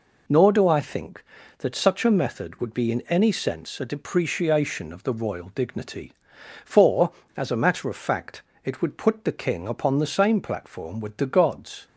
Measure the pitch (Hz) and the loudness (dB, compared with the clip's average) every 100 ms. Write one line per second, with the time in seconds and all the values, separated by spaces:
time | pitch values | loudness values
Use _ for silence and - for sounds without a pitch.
0 | _ _ _ 147 196 208 185 151 - 92 | _ _ _ 6 6 6 4 2 0 -8
1 | 80 - _ - - _ 127 - 196 185 | -10 -18 _ -20 -20 _ -6 0 0 2
2 | 233 202 131 - 82 - 117 117 117 117 | 2 2 0 -4 -12 -6 -6 -2 0 -2
3 | - 170 220 - - 82 82 - 123 147 | 0 2 2 2 -4 -4 -10 -10 -8 -8
4 | - 180 160 - 165 151 147 - 135 - | -2 -2 -2 -2 0 2 0 -6 -10 -6
5 | - 113 110 90 90 - 123 - - 98 | -6 -4 -4 -6 -8 -6 -4 -6 -10 -12
6 | 76 _ _ - - - - 214 170 101 | -14 _ _ -20 -20 -20 4 6 6 6
7 | 170 - _ - 135 117 156 175 131 98 | 0 0 _ -8 -4 0 0 0 -8 -6
8 | - 101 - - _ _ - - 156 - | -4 -4 -4 -20 _ _ -10 -4 -6 0
9 | 220 220 165 - - 87 95 120 135 139 | 0 0 -6 -4 -4 -4 -6 -2 0 0
10 | 151 - 208 214 - 87 - - 82 107 | 0 2 2 2 -2 -8 -8 -12 -10 -8
11 | 107 - 135 185 160 - - - - | -8 -4 0 2 2 0 -14 -18 -20